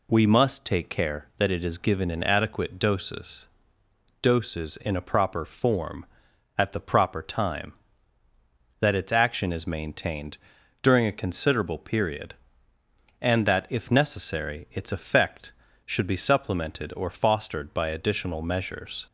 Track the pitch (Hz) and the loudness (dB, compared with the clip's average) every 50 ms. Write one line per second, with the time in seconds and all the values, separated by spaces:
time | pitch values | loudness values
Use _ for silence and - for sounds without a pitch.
0 | _ - 113 113 110 104 107 120 135 127 - - _ - 101 87 80 - - - | _ 2 4 4 6 6 6 6 6 4 0 -6 _ -2 -2 -2 -2 -4 -4 -2
1 | 87 76 73 73 - _ _ _ 104 95 92 85 85 87 82 - - 110 101 92 | -2 -2 -2 -6 -10 _ _ _ 0 0 0 0 -2 -4 -4 -2 0 0 0 0
2 | 95 87 82 82 - - 101 104 107 104 - - 87 - - 92 - 104 101 90 | 0 -2 -2 -2 0 0 2 2 0 -2 -4 -6 -6 -6 -2 0 0 0 0 0
3 | - - - - - - - - - _ _ _ _ _ _ _ _ _ _ _ | -4 -10 -10 -10 -12 -12 -14 -14 -16 _ _ _ _ _ _ _ _ _ _ _
4 | _ _ _ _ - 123 123 120 113 - - 85 80 78 - - - 110 98 90 | _ _ _ _ 4 4 4 4 2 -2 -6 -6 -6 -6 -8 -6 -4 -2 -2 -2
5 | - - - 107 98 - - 87 78 - - - - 120 110 90 80 76 76 78 | -2 0 2 2 2 2 0 -6 -8 -8 -6 -2 0 0 0 0 -2 -6 -10 -12
6 | - _ _ _ _ _ _ _ _ _ _ - 101 - - 101 - - - 110 | -14 _ _ _ _ _ _ _ _ _ _ -2 -2 0 -2 -10 -4 4 4 4
7 | 95 - - 82 - - - - 107 90 76 71 - 78 - _ _ _ _ _ | 4 4 0 -8 -8 -6 -4 -2 -2 -2 -2 -4 -8 -12 -16 _ _ _ _ _
8 | _ _ _ _ _ _ _ _ _ _ _ _ _ _ _ _ - 104 98 95 | _ _ _ _ _ _ _ _ _ _ _ _ _ _ _ _ 2 2 2 2
9 | 90 - 117 113 120 123 - - 104 90 85 82 80 87 82 78 78 78 76 - | -2 2 4 4 4 4 2 -2 -2 -2 -2 -2 -4 -4 -4 -4 -6 -8 -8 -6
10 | - 90 78 73 73 76 - _ _ - _ _ _ _ _ _ - 135 127 123 | -6 -4 -4 -4 -8 -10 -14 _ _ -20 _ _ _ _ _ _ 4 6 6 6
11 | 117 107 - - - 92 - - - 147 135 117 95 82 - - _ - - 110 | 4 2 -2 -2 -4 -4 -2 0 0 0 2 2 0 -2 -4 -8 _ -4 0 0
12 | 101 82 71 71 - - - _ _ _ _ _ _ _ _ _ _ _ _ _ | 0 0 -2 -8 -10 -14 -16 _ _ _ _ _ _ _ _ _ _ _ _ _
13 | _ _ _ _ - 123 117 117 107 104 95 95 - - 131 113 - - 120 135 | _ _ _ _ 0 2 2 4 4 4 2 2 0 -2 -6 -6 0 2 4 4
14 | 147 - - - - - - 80 76 73 73 - - _ - 95 - - - - | 4 2 -2 -6 -6 -4 -4 -4 -4 -6 -8 -10 -14 _ -8 -8 -6 -6 -8 -8
15 | - - - 131 98 - - - - - _ _ _ _ _ _ _ - - - | -6 2 4 4 4 4 -2 -16 -20 -20 _ _ _ _ _ _ _ -6 -2 -2
16 | 104 90 98 90 - - 139 135 - - 98 87 80 78 - - 76 - - - | 0 0 -2 -2 2 2 2 2 2 -2 -2 -2 -2 -4 -6 -8 -10 -8 -6 -6
17 | 92 85 - - - 110 110 104 - - - 78 73 76 _ 87 80 80 80 80 | -6 -6 -2 0 2 2 2 2 -2 -6 -6 -8 -8 -4 _ -2 -2 -2 -4 -2
18 | - 104 101 - - 90 82 80 82 85 90 92 92 - - - - - - - | 0 0 0 0 -4 -4 -6 -4 -2 -2 -2 -2 -2 -6 -10 -12 -12 -12 -12 -12
19 | - _ | -12 _